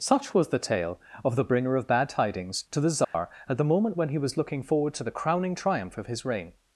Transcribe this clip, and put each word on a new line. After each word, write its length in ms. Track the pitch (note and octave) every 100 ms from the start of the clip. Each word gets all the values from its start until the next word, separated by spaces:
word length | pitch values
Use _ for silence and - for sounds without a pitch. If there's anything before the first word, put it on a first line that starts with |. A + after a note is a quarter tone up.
Such 320 | - C4 -
was 140 | G3 D#3
the 100 | C3
tale 420 | - G#2 E2+ F#2 - -
of 120 | C3
the 80 | A#2+
bringer 320 | B2+ B2 B2+
of 100 | C3
bad 240 | A2+ B2 C#3
tidings 540 | - A2 F#2 F#2 - -
to 100 | D3+
the 80 | D#3
Tsar 400 | D3+ - E2 F2 - -
at 120 | C3
the 40 |
moment 320 | D3+ F3 A3
when 140 | F3 D#3+
he 80 | D3
was 180 | C#3
looking 280 | - - C#3+
forward 320 | A#2+ D#3 D3
to 80 | -
the 80 | A#2
crowning 420 | - D#3 F3 F#3
triumph 420 | F3+ G3 E3 F#2
of 120 | - G#2+
his 180 | A#2
reign. 280 | C3 A2 E2+ _ _